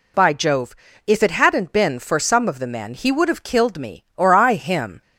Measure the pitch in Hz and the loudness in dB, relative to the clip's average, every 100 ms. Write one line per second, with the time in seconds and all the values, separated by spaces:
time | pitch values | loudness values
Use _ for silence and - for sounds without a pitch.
0 | _ - 180 147 156 139 123 - _ _ | _ 2 2 2 0 -2 -4 -14 _ _
1 | - 214 208 175 311 330 180 208 185 123 | -2 2 2 2 2 2 -2 0 0 -2
2 | - 156 - 240 220 135 127 120 104 127 | -4 -4 0 0 0 -6 -8 -8 -10 -6
3 | 254 277 339 - - 240 233 170 120 82 | -4 -2 -2 -4 -2 0 0 -4 -12 -14
4 | _ - 185 185 247 190 - 175 113 87 | _ -2 4 4 4 0 -4 -4 -4 -12
5 | _ | _